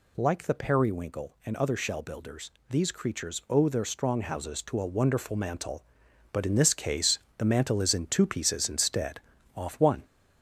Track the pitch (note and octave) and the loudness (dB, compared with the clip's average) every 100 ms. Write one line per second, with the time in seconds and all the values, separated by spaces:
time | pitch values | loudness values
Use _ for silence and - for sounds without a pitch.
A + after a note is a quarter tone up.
0 | _ - B2+ F3+ - - - C#3 B2 F2+ | _ -2 0 0 -2 -2 2 4 4 0
1 | E2+ D2+ C#2+ _ - A2 C#3 A#2 - D#2+ | -6 -8 -10 _ -8 -2 0 0 -2 -4
2 | D2+ D2 C#2+ D2 - _ _ C3 F3+ - | -6 -10 -10 -14 -16 _ _ -2 -2 -4
3 | B2 - E2+ - - C3 D#3 C3 G#2 - | -6 -4 -8 -10 2 4 4 0 -2 -2
4 | C3 A#2+ G2+ - D#2 D2 - A#2 F#2 F#2 | -2 -2 -4 -6 -6 -10 -4 -4 -2 2
5 | C3 C3 - G#2 F#2 E2+ - - _ _ | 2 2 -2 -4 -4 -4 -8 -10 _ _
6 | _ _ _ G#2 G2 G#2 D#3+ - - D2 | _ _ _ -2 2 4 4 2 -2 0
7 | - - _ - A2 A#2 B2+ G#2 F#2+ F2+ | 0 -2 _ 0 2 4 2 2 2 0
8 | E2 - G3 F2+ D#2 E2 - D2 - - | 0 2 2 2 -2 -2 -4 -2 -2 -2
9 | D2 - _ _ _ - F2 - D3+ G#2+ | -4 -8 _ _ _ -10 -8 4 4 4
10 | - _ _ _ | -8 _ _ _